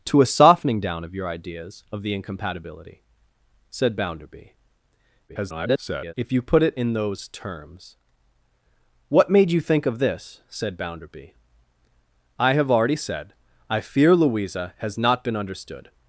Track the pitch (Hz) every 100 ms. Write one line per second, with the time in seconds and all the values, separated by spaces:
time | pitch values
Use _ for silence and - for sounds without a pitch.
0 | - 143 127 - 156 175 143 107 92 85
1 | 85 95 90 85 87 82 85 - _ 107
2 | 104 101 95 98 101 87 82 80 - -
3 | _ _ _ _ _ _ _ - 127 104
4 | 92 80 73 - - _ _ _ _ _
5 | _ _ _ - 98 82 82 135 - 73
6 | 82 85 117 127 123 160 156 131 120 113
7 | 104 98 - - 98 85 76 92 - _
8 | _ _ _ _ _ _ _ _ _ _
9 | _ 165 190 196 185 170 - 156 143 113
10 | 131 90 - - _ - 107 87 87 85
11 | 80 76 71 _ _ _ _ _ _ _
12 | _ _ _ - 127 143 139 117 117 151
13 | - 80 80 _ _ _ _ 110 - 139
14 | 151 180 151 110 95 90 90 - 110 104
15 | 120 123 - 110 98 95 - 71 - _